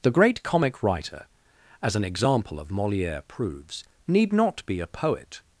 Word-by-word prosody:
The 130 - +6
great 210 - +6
comic 145 -7 +1
writer, 95 -7 -2 0.6
as - - +1
an 105 - +1
example 100 - +1
of 75 +1 -14
Molière 95 -6 -2
proves, 75 +4 -7 0.2
need 205 +4 +4
not 215 -3 +2
be 95 -3 -4
a 85 - -5
poet. 85 - -4
100 Hz, 160 wpm, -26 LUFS, -, 0.6 s, The